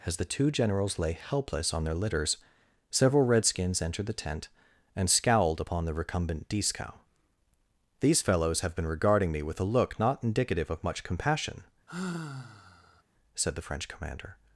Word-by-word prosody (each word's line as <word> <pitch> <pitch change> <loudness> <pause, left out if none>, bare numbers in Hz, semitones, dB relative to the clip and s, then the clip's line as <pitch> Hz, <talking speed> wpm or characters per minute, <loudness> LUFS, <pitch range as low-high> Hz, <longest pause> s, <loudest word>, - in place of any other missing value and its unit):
As 85 -1 -2
the 90 - -3
two 140 - +1
generals 100 -10 0
lay 80 -1 -2
helpless 135 -8 -2
on 80 - -2
their 80 0 -2
litters, 80 -5 0 0.5
several 135 +2 +5
redskins 95 -7 +3
entered 85 0 -4
the - - -3
tent - - -7 0.5
and 95 -2 -1
scowled 100 -6 +5
upon 85 -1 -4
the 80 - -3
recumbent 85 0 -4
Dieskau. 105 -1 -1 1.1
'These 145 +3 +6
fellows 80 -5 +2
have 90 -2 -5
been 80 - -3
regarding 95 +3 +3
me 75 -1 -4
with 80 +1 -7
a 95 - 0
look 115 +4 +1
not 130 +5 +1
indicative 120 +2 -1
of - - -6
much - - -4
compassion,' 120 - -2 1.7
said - - 0
the - - -7
French - - -7
commander. - - -12
95 Hz, 155 wpm, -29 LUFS, 85-115 Hz, 1.7 s, These